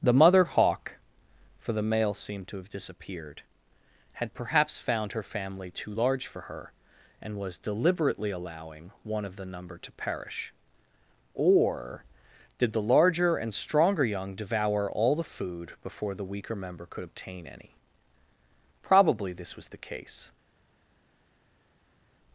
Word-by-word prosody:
The 125 Hz, -, +6 dB
mother 175 Hz, +7 st, +9 dB
hawk -, -, +2 dB, 0.7 s
(for 115 Hz, -, -3 dB
the 105 Hz, -1 st, -1 dB
male 110 Hz, -1 st, +2 dB
seemed 100 Hz, -2 st, -5 dB
to 100 Hz, -, -8 dB
have 95 Hz, +1 st, -12 dB
disappeared) 90 Hz, -5 st, -5 dB, 0.7 s
had 120 Hz, -3 st, -5 dB
perhaps 150 Hz, +5 st, +2 dB
found 110 Hz, -4 st, -1 dB
her 110 Hz, -, -3 dB
family 95 Hz, -2 st, -7 dB
too 105 Hz, +4 st, -7 dB
large 125 Hz, +4 st, +1 dB
for 125 Hz, -, -10 dB
her, -, -, -11 dB, 0.5 s
and 105 Hz, -1 st, -7 dB
was 95 Hz, -3 st, -5 dB
deliberately 115 Hz, -, +1 dB
allowing 85 Hz, -1 st, -10 dB
one 110 Hz, -1 st, -3 dB
of 95 Hz, -2 st, -8 dB
the 95 Hz, -1 st, -9 dB
number 90 Hz, -1 st, -10 dB
to -, -, -11 dB
perish; -, -, -6 dB, 0.8 s
or 60 Hz, +1 st, +3 dB, 0.5 s
did 120 Hz, -3 st, +2 dB
the 110 Hz, -, +1 dB
larger 170 Hz, +9 st, +5 dB
and 115 Hz, -1 st, -4 dB
stronger 155 Hz, -, +4 dB
young 95 Hz, -3 st, -3 dB
devour 105 Hz, -1 st, 0 dB
all 120 Hz, +7 st, +2 dB
the 165 Hz, -, -2 dB
food 85 Hz, -2 st, -8 dB
before 100 Hz, -2 st, -5 dB
the 100 Hz, -, -6 dB
weaker 100 Hz, +3 st, -6 dB
member 90 Hz, -3 st, -9 dB
could -, -, -9 dB
obtain 90 Hz, -2 st, -10 dB
any? 75 Hz, -, -16 dB, 1.1 s
Probably 125 Hz, -, +5 dB
this 90 Hz, -1 st, -4 dB
was -, -, -9 dB
the -, -, -15 dB
case. -, -, -5 dB
105 Hz, 140 wpm, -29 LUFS, 95-120 Hz, 1.1 s, mother